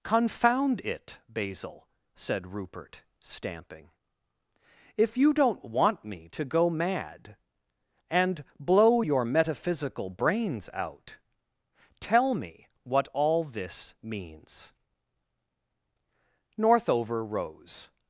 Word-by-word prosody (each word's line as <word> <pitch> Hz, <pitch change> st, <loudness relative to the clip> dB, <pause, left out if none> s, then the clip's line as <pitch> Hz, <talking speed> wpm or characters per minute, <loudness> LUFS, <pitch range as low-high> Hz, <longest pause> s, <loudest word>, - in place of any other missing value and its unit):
"Confound 235 Hz, +3 st, +3 dB
it, -, -, -7 dB
Basil," 100 Hz, -4 st, -7 dB, 0.3 s
said 90 Hz, +1 st, -5 dB
Rupert, 100 Hz, -4 st, -11 dB, 0.2 s
stamping. -, -, -11 dB, 1.1 s
"If 220 Hz, +2 st, +3 dB
you 280 Hz, +4 st, +6 dB
don't 280 Hz, -7 st, +2 dB
want 185 Hz, -, +2 dB
me 85 Hz, -6 st, -12 dB
to 155 Hz, -, -6 dB
go 165 Hz, +6 st, +3 dB
mad 170 Hz, -, -4 dB, 0.7 s
and 180 Hz, -3 st, +1 dB, 0.2 s
blow 215 Hz, +9 st, +6 dB
your 145 Hz, -, +2 dB
metaphysical 155 Hz, -, -1 dB
brains 150 Hz, -, -1 dB
out, -, -, -8 dB, 0.8 s
tell 245 Hz, +4 st, +3 dB
me 85 Hz, -, -9 dB, 0.2 s
what 135 Hz, +2 st, +1 dB
all 155 Hz, +3 st, +3 dB
this 110 Hz, -, -8 dB
means." 95 Hz, -8 st, -9 dB, 1.8 s
Northover 120 Hz, -, +3 dB
rose. 105 Hz, -7 st, -8 dB
160 Hz, 95 wpm, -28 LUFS, -, 1.8 s, you